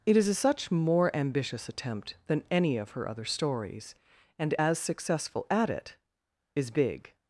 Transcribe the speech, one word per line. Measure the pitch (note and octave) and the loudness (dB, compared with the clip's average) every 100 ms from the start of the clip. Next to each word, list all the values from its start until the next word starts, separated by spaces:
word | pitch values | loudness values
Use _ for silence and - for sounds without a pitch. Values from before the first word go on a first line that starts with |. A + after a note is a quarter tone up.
It | - G#3+ | 6 6
is | G3+ | 4
a | |
such | G3 C4+ C#4+ - | 2 2 2 0
more | E3+ D#3+ E3+ F3 | 0 4 4 4
ambitious | D3+ C#3 C3+ C3 A#2 - | 2 0 0 -2 -6 -8
attempt | - B2+ G#2+ - - - | -8 -6 -6 -10 -16 -2
than | D#3 - | -2 2
any | F3+ F3 A#2+ | 2 2 0
of | G#2 | -4
her | B2+ - | -6 -6
other | A2+ | -6
stories | A2 - D3+ B2 G2+ G#2 - - _ _ _ - | -6 -2 -2 -2 -6 -10 -14 -20 _ _ _ -6
and | D3+ D#3 | -2 2
as | D#3 E3 | 2 2
successful | - E3 - D#3+ - - - | -2 -4 -2 -2 -2 -8 -2
at | G#3 G#3+ | 0 0
it | E2 - - _ _ _ _ _ | -2 -8 -20 _ _ _ _ _
is | - B2 | -4 -2
big. | C3+ B2 C#2+ - _ | 0 0 -2 -14 _